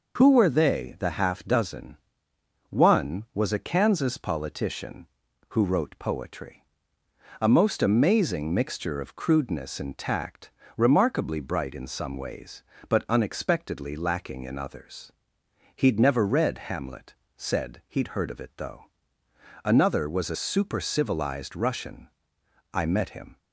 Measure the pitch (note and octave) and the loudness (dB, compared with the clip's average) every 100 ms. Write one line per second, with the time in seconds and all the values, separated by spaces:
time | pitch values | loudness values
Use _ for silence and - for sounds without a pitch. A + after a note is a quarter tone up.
0 | _ - C#4 C4+ F#3+ C3 D#3 D2 B1 - | _ 6 6 8 6 4 2 2 -4 -4
1 | F2+ - F#2 F2+ - B2 G2+ B1+ D2 D2 | -4 0 -2 -2 0 0 0 -8 -12 -18
2 | _ _ _ _ _ _ _ G#2 F3+ C3 | _ _ _ _ _ _ _ 4 6 6
3 | C#2+ G2 A2 G2 G2+ G#2 - F3 G#3+ F#3 | 0 -6 -6 -2 0 -2 0 2 2 2
4 | C3+ - - D#2+ D2+ - G2+ - A1+ - | -2 -4 -4 -4 -4 -4 -4 -4 -10 -12
5 | - _ _ _ _ A2+ F#2+ F2+ D2 - | -18 _ _ _ _ 0 2 0 -2 -6
6 | - C#2 B1 - - - _ _ _ _ | -4 -4 -8 -12 -16 -16 _ _ _ _
7 | _ _ - - A2 C3+ G#3 - G2+ A2 | _ _ -20 -2 4 6 4 2 2 4
8 | D3+ A3+ D3 E2 D#2 F#2 C3+ - F2+ C#2+ | 4 4 2 -2 0 0 -2 -4 -6 -4
9 | C#2+ - - D#3+ B2 D#2 C2+ - C#2 - | -6 -6 2 2 2 -6 -6 -8 -8 -6
10 | - G2+ - _ - _ - - A#2 D#3+ | -4 -4 -6 _ -20 _ -18 2 4 6
11 | B3 F#3+ D2+ D#2 C#2 F2+ C#2+ B1+ C2 - | 4 0 -4 -6 -2 -4 -4 -8 -10 -8
12 | C#2+ C2+ C2 A1 - - _ - - A2 | -6 -6 -8 -12 -16 -20 _ -20 0 0
13 | - A#2 G#2 - - E3+ - C#2+ C#2+ D2+ | 2 2 2 -2 -2 -2 -2 -8 -6 -4
14 | F2 F2 - C2 B1+ C#2 C2+ C2+ - - | -2 -2 -6 -10 -8 -8 -8 -12 -18 -20
15 | - _ _ _ _ _ _ - C3 G#2+ | -20 _ _ _ _ _ _ 2 2 6
16 | B2+ B2 G2+ C#3 C#3+ C2 - E2+ C2 A#1 | 4 4 2 2 0 -2 -8 -8 -8 -12
17 | - _ _ _ - F#2+ B1 B1 _ C#3 | -18 _ _ _ -4 -2 -4 -12 _ -4
18 | B2+ G#2 D#2 B1 C2 - C2+ A1 - _ | -4 -4 -4 -6 -12 -10 -12 -12 -20 _
19 | _ _ _ _ - - G#2+ A#2+ F#3 A#2+ | _ _ _ _ -20 -8 4 4 4 2
20 | D2+ F2+ E2+ D#2+ - G3 G3+ G#2 - - | 0 -2 -4 -6 -2 -2 -2 -4 -2 -2
21 | B2 E2 C#2+ C#2 C2+ E2 A#2+ B2 - G1+ | -2 -2 -2 -6 -10 -4 -4 -4 -12 -14
22 | - _ _ _ _ _ _ F#2 E2 G2+ | -20 _ _ _ _ _ _ -2 0 0
23 | G2+ - G#1+ - _ | -2 -8 -18 -20 _